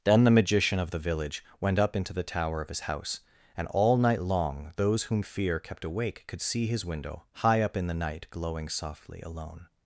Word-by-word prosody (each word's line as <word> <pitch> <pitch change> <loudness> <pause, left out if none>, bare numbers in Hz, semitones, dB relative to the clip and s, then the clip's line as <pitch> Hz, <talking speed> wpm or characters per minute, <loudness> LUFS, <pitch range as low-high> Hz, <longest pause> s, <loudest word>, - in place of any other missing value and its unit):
Then 105 +4 +8
the 120 - +9
magician 105 -3 +5
of 90 -3 -2
the 85 -3 -6
village 80 -4 -3 0.2
went 100 0 +1
up 105 +1 +3
into 95 0 -3
the 90 -2 -3
tower 80 -2 -3
of 75 - -9
his - - -4
house, - - -4 0.4
and - - -5
all 110 +6 +5
night 120 -4 +4
long 80 -5 -2
those 105 +2 +2
whom 110 -2 -1
fear 95 -4 -2
kept - - -12
awake - - -4
could - - -10
see 115 -1 0
his 115 -4 -2
window 75 -4 -8
high 115 0 +4
up 105 -1 -1
in 90 -2 -2
the 85 - -3
night 85 -2 -5
glowing 80 -2 -6
softly 80 - -7
alone. 80 +1 -12
90 Hz, 215 wpm, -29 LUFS, 80-105 Hz, 0.4 s, the